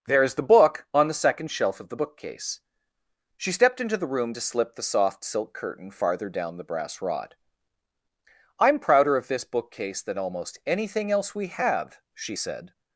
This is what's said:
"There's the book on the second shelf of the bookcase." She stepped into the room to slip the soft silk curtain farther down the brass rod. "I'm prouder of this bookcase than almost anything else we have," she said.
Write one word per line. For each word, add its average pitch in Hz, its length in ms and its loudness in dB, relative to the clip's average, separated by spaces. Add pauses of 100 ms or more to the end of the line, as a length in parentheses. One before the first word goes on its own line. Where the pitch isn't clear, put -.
"There's 135 280 4
the 147 80 -2
book 180 500 6
on 147 140 6
the 156 60 -4
second 151 360 0
shelf 98 300 -2
of 98 100 -14
the 120 60 -10
bookcase." - 680 -8 (720)
She - 160 -6
stepped 254 280 4
into 220 180 -2
the 180 80 -4
room 123 280 -2
to 117 80 -10
slip 117 340 -2
the - 80 -10
soft 98 420 0
silk - 300 -4
curtain 95 360 -10
farther 92 380 -2
down 87 280 -6
the 87 80 -12
brass 78 380 -6
rod. 80 340 -6 (1200)
"I'm 277 220 4
prouder 143 360 4
of 123 120 -4
this 127 160 -4
bookcase 107 580 -6
than 95 160 -6
almost 92 480 -6
anything 208 460 -4
else 202 220 -2
we 202 140 -6
have," 120 520 -4 (140)
she - 220 -10
said. 87 380 -10 (220)